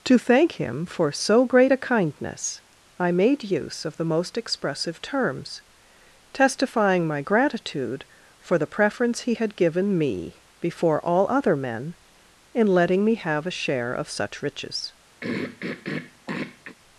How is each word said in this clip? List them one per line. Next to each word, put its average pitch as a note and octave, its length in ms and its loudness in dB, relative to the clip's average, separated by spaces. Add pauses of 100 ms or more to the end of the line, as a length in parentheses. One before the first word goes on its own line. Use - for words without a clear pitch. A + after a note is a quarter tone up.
To B3+ 120 8
thank B3+ 360 4
him D3 340 -6
for D3+ 240 0
so A3+ 340 2
great B3+ 260 6
a C4 80 4
kindness, - 840 -4 (360)
I F3+ 140 0
made A3 320 2
use F#3 400 -6
of D#3 140 -8
the E3 80 -2
most E3 320 -2
expressive - 640 -6
terms, D#3 600 -4 (720)
testifying G#3 760 2
my D3+ 140 -2
gratitude D#3 880 -2 (340)
for - 180 0
the D3 100 0
preference A3+ 540 0
he A#3 120 0
had A3 240 -2
given F#3 420 2
me G#2+ 420 -2 (200)
before E3+ 440 0
all F3 240 2
other A#3+ 280 2
men C3 380 -6 (580)
in A3+ 140 2
letting F3+ 380 4
me A3+ 100 4
have D#3 320 -4
a F3+ 100 -6
share B2 380 -4
of - 160 -6
such - 320 -8
riches. - 500 -8 (2000)